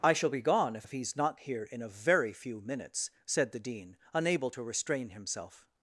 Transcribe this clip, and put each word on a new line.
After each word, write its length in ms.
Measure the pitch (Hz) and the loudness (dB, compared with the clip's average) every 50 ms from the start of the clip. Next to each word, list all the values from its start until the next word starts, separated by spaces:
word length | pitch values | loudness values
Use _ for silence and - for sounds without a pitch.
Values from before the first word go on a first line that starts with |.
| - | 6
"I 100 | 160 160 | 6 6
shall 180 | - 170 147 | 6 4 2
be 100 | 135 131 | 0 2
gone 340 | 113 147 185 226 175 123 110 | 4 4 4 4 4 2 -2
if 120 | 110 | -6
if 120 | - - | -10 -8
he's 240 | - 131 123 - - | -6 -6 -4 -4 0
not 240 | 139 147 156 139 - | 0 0 0 0 -4
here 240 | - 147 127 113 107 | -8 -6 -6 -6 -6
in 180 | - 127 117 | -6 -8 -8
a 60 | 117 110 | -8 -8
very 440 | 98 101 107 156 180 175 127 107 | -10 0 4 6 6 6 4 0
few 280 | 98 - - 131 113 107 | -4 -8 -8 -8 -8 -6
minutes," 500 | 98 113 139 127 87 - - - - - _ _ _ | -6 -6 -6 -6 -6 -6 -6 -6 -6 -6 _ _ _
said 260 | - - 160 139 113 | 0 2 2 2 2
the 80 | - 117 | 0 -8
Dean, 380 | 107 127 117 104 92 90 95 _ _ - - | -6 -6 -8 -8 -10 -14 -18 _ _ -4 -2
unable 380 | 160 165 170 180 160 135 123 | 0 2 4 2 2 2 -2
to 120 | - 127 | -2 -4
restrain 540 | 120 113 110 - - - 151 135 127 104 95 | -6 -4 -4 -4 0 0 0 0 0 -6 -10
himself. 500 | 107 101 - - 104 85 95 - - _ _ _ _ | -10 -8 -6 -6 -6 -8 -10 -14 -20 _ _ _ _